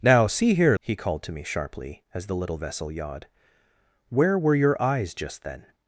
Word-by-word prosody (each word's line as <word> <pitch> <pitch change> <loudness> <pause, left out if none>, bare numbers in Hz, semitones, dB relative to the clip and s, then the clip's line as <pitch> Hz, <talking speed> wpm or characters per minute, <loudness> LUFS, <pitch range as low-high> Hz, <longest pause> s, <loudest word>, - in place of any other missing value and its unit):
"Now, 125 -3 +8
see 230 - +3
here," 160 - +5
he 110 - -4
called 75 -4 -5
to - - -9
me 75 -3 -11
sharply 70 +3 -8
as 90 +1 -8
the 95 - -4
little 90 -3 -5
vessel 75 +1 -7
yawed: 75 -3 -10 0.8
"where 160 +10 +3
were 155 -4 +3
your 140 0 +3
eyes 125 -9 0
just - - -9
then?" - - -12
110 Hz, 195 wpm, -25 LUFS, -, 0.8 s, Now